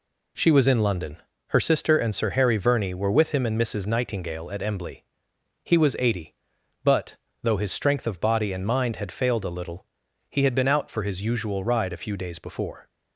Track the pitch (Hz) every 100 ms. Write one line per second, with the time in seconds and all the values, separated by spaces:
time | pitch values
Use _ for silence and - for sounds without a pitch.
0 | _ _ _ - 165 143 120 120 104 95
1 | 80 73 _ _ _ 127 - 160 - 156
2 | 117 - 104 127 127 110 120 120 98 92
3 | 98 117 160 139 120 110 117 107 98 113
4 | 123 98 85 80 82 98 104 98 85 69
5 | _ _ _ _ _ _ - 170 151 -
6 | 123 92 - _ _ _ _ _ 139 123
7 | - - _ _ 113 104 101 - 143 143
8 | 117 92 107 113 104 92 98 131 123 110
9 | 98 - 127 117 95 87 85 87 _ _
10 | _ _ _ - 135 123 131 147 - -
11 | 98 92 107 117 110 98 98 120 95 90
12 | - 98 90 85 90 - 95 - - _
13 | _